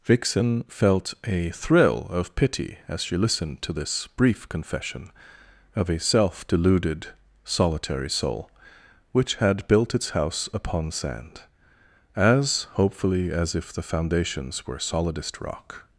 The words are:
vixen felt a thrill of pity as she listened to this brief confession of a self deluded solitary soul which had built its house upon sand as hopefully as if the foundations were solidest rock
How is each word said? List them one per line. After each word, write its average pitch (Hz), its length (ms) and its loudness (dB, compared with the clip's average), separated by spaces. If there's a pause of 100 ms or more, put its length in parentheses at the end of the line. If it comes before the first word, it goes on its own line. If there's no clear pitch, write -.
vixen 120 600 2
felt 95 500 2 (120)
a 87 260 -2
thrill 113 580 4
of 90 240 -4
pity - 540 -2
as - 160 -6
she - 140 -2
listened 87 440 -2
to - 120 -6
this - 420 -6
brief 123 340 2
confession - 640 -6 (640)
of 92 160 0
a 82 80 0
self - 480 2
deluded 85 600 2 (360)
solitary 76 680 -2
soul 55 400 -4 (640)
which 127 240 2
had 98 320 0
built 110 260 4
its - 160 -2
house 82 440 -2
upon 80 360 -4
sand 67 520 -8 (760)
as 127 580 4
hopefully 92 560 2
as 85 240 0
if 82 200 -4
the 82 80 -6
foundations 82 840 -2
were 64 140 -10
solidest 82 640 -4
rock - 440 -12 (140)